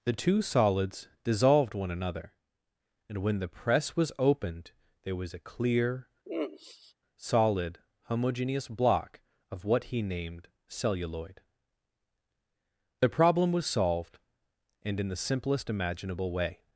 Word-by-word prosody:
The 120 Hz, -, +1 dB
two 180 Hz, -, +3 dB
solids 95 Hz, -, +2 dB
dissolved 130 Hz, +2 st, +5 dB
one 95 Hz, -3 st, -3 dB
another 90 Hz, 0 st, -6 dB, 0.7 s
and 105 Hz, -2 st, -7 dB
when 105 Hz, +2 st, 0 dB
the 95 Hz, -1 st, -4 dB
press 125 Hz, -, 0 dB
was 165 Hz, -3 st, +2 dB
opened 130 Hz, -12 st, +1 dB, 0.3 s
there 95 Hz, -, -4 dB
was 90 Hz, -2 st, -7 dB
a 90 Hz, -, -11 dB
clear, 120 Hz, +4 st, -1 dB, 1.1 s
solid, 100 Hz, -7 st, +1 dB, 0.3 s
homogeneous 125 Hz, +3 st, -1 dB
block 120 Hz, +1 st, +1 dB, 0.3 s
of 95 Hz, 0 st, -10 dB
what 115 Hz, +3 st, +2 dB
he 120 Hz, -2 st, -3 dB
named 85 Hz, -3 st, -6 dB, 0.2 s
"celluloid." 85 Hz, -2 st, -4 dB, 1.6 s
The 125 Hz, -, +5 dB
problem 175 Hz, +4 st, +5 dB
was 175 Hz, -2 st, 0 dB
solved 85 Hz, -5 st, 0 dB, 0.6 s
and 100 Hz, -1 st, -4 dB
in 100 Hz, -, -1 dB
the 95 Hz, -, -5 dB
simplest 135 Hz, +7 st, -1 dB
imaginable 95 Hz, -2 st, -3 dB
way. 90 Hz, -2 st, -3 dB
105 Hz, 120 wpm, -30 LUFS, 90-125 Hz, 1.6 s, dissolved